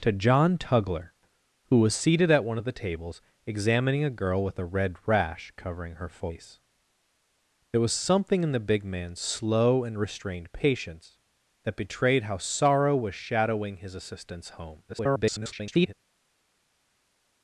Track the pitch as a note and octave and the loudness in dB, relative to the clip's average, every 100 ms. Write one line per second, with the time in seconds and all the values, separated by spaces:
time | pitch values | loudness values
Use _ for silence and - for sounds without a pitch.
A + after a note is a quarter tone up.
0 | A#2+ G2 G#2+ C3 E3+ F3+ - A#2+ G2 E2 | 0 2 4 6 4 2 2 2 2 -6
1 | E2+ _ _ _ _ _ _ B2 A2 - | -8 _ _ _ _ _ _ 6 6 4
2 | D#3+ E3 F3 D3+ A2 A2+ A#2+ - G2 D#2+ | 2 4 6 4 2 -4 -6 -6 -6 -6
3 | E2+ - _ _ - G#2 G#2 A#2 C3 C#3 | -8 -12 _ _ -8 0 2 4 2 2
4 | D3+ A2+ F#2+ F#2+ G2 - F2 F#2+ F#2+ F2 | -2 0 0 0 -2 -4 -4 -2 -2 -2
5 | - G#2+ E2 D#2+ - - F#2 E2+ E2+ D#2+ | 2 2 2 -6 -16 -12 -10 -8 -10 -10
6 | F2 - F2+ E2 - - _ _ _ _ | -12 -8 -10 -10 -18 -20 _ _ _ _
7 | _ _ _ _ _ _ _ A#2 A#2 - | _ _ _ _ _ _ _ 0 0 0
8 | - F#3+ F#3+ F#3+ E3 B2+ G#2 G#2+ G2 F#2 | 2 0 2 0 0 -2 0 -2 0 -8
9 | F2 F2 - - A2 A2 A#2+ C3 A#2 G#2+ | -8 -8 -8 -4 0 4 4 4 0 -4
10 | G#2 - G2+ F2+ D#2+ - D3 B2+ - E2 | -4 -4 -8 -8 -10 -2 0 0 -6 -14
11 | - _ _ _ _ _ - - G2+ - | -20 _ _ _ _ _ -8 -6 -10 0
12 | B2+ C3 G#2+ F#2+ - - C#3+ C#3 C#3+ C#3+ | 2 2 0 -8 -6 2 4 4 4 2
13 | G#2+ - - A2+ A2 G#2+ G#2 F#2+ G2 F#2 | -2 -8 -4 0 0 0 -4 -8 -12 -12
14 | - F#2 - F2+ - - E2 D#2 _ - | -12 -16 -12 -14 -14 -14 -14 -16 _ -4
15 | C3+ C3+ G#2+ - A2 - G#2 E3 F3 - | -2 0 0 -2 -8 -10 -2 0 0 -4
16 | _ _ _ _ _ _ _ _ _ _ | _ _ _ _ _ _ _ _ _ _
17 | _ _ _ _ | _ _ _ _